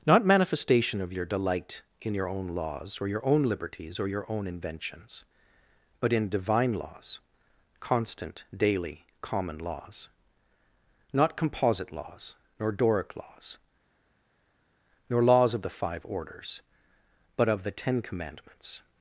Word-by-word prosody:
Not 220 -1 +9
manifestation 155 - +6
of 95 -1 -5
your 90 -1 -3
delight 95 -2 -2 0.2
in 110 -2 -3
your 95 -1 -1
own 95 0 -4
laws, 85 +2 -5
or 100 - -2
your 105 +2 -2
own 145 +3 +5
liberties, 95 -7 -3
or - - 0
your 100 +1 -3
own 105 -3 -3
inventions; 85 -3 -7 0.8
but 120 - +2
in 110 -2 +3
divine 110 +5 +2
laws, 100 - -4 0.6
constant, 115 -3 -2
daily, 100 -4 +1 0.2
common 90 -5 -4
laws; 85 -1 -7 1.0
not 155 +4 +4
Composite 120 - +1
laws, - - -9 0.2
nor 110 0 0
Doric 110 +1 +2
laws, - - -8 1.5
nor 120 -1 +4
laws 125 -1 +8
of 120 - -2
the - - -4
five - - -5
orders, - - -7 0.8
but 120 - +5
of 105 -4 +2
the 105 - -3
Ten 125 +2 0
Commandments. 90 - -6
105 Hz, 135 wpm, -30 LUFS, 90-120 Hz, 1.5 s, Not